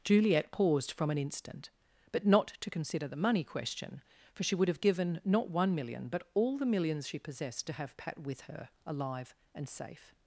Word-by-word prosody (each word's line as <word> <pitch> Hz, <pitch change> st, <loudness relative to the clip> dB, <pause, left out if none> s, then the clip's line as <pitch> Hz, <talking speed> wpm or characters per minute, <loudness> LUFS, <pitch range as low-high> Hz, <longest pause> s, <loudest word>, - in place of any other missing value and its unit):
Juliet 205 Hz, -6 st, +6 dB
paused 155 Hz, -10 st, +3 dB
from 155 Hz, -2 st, -1 dB
an 150 Hz, -, +1 dB
instant, 140 Hz, 0 st, -6 dB, 0.4 s
but -, -, -2 dB
not 205 Hz, 0 st, +7 dB
to 210 Hz, -, -6 dB
consider 160 Hz, -4 st, -3 dB
the -, -, -10 dB
money 205 Hz, +2 st, +3 dB
question, -, -, -6 dB, 0.3 s
for -, -, -5 dB
she 195 Hz, -, +2 dB
would 190 Hz, 0 st, +4 dB
have 175 Hz, -, -1 dB
given 185 Hz, -4 st, +2 dB
not 205 Hz, +2 st, +3 dB
one 180 Hz, +2 st, +2 dB
million 130 Hz, -7 st, -5 dB
but 175 Hz, +4 st, -4 dB
all 245 Hz, +7 st, +3 dB
the 280 Hz, -, -2 dB
millions 160 Hz, -, +1 dB
she 150 Hz, +3 st, -6 dB
possessed 145 Hz, -2 st, -6 dB
to 160 Hz, -, -4 dB
have 145 Hz, -4 st, -8 dB
Pat -, -, -8 dB
with 140 Hz, -4 st, -7 dB
her, 150 Hz, +3 st, -13 dB, 0.2 s
alive 130 Hz, -4 st, -5 dB, 0.2 s
and 145 Hz, -3 st, -8 dB
safe. -, -, -12 dB
165 Hz, 200 wpm, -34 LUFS, 145-195 Hz, 0.4 s, not